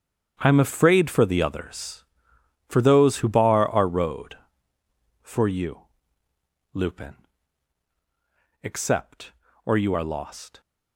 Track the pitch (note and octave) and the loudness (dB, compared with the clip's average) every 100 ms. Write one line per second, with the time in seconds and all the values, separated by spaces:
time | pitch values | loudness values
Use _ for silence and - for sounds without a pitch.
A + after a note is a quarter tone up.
0 | _ _ _ _ C3+ C#3 C3+ - D#3+ F#3 | _ _ _ _ 2 4 2 2 4 4
1 | D#3+ - G#2 F2+ D#2 - - - - - | 2 0 0 0 -2 -4 -16 -16 -16 -18
2 | _ _ _ _ _ _ _ B2+ B2+ C#3+ | _ _ _ _ _ _ _ 2 4 6
3 | C#3+ - A#2 A2+ A2+ A2 G#2 G#2+ F#2+ F2 | 4 2 -2 2 2 2 2 0 0 -2
4 | E2+ - - - _ _ _ _ _ _ | -4 -6 -16 -20 _ _ _ _ _ _
5 | _ _ - - G#2+ F#2 E2+ - _ _ | _ _ -10 -4 -2 -4 -8 -12 _ _
6 | _ _ _ _ _ _ _ F#2+ F2+ - | _ _ _ _ _ _ _ -6 -6 -6
7 | C#2+ - _ _ _ _ _ _ _ _ | -20 -20 _ _ _ _ _ _ _ _
8 | _ _ _ _ _ _ E2 - - G#2 | _ _ _ _ _ _ -14 -10 -4 -4
9 | _ _ - _ _ _ - A2 G2+ F2+ | _ _ -20 _ _ _ -4 -2 0 -4
10 | D#2+ D2+ C#2+ - - _ _ _ _ | -6 -8 -12 -18 -20 _ _ _ _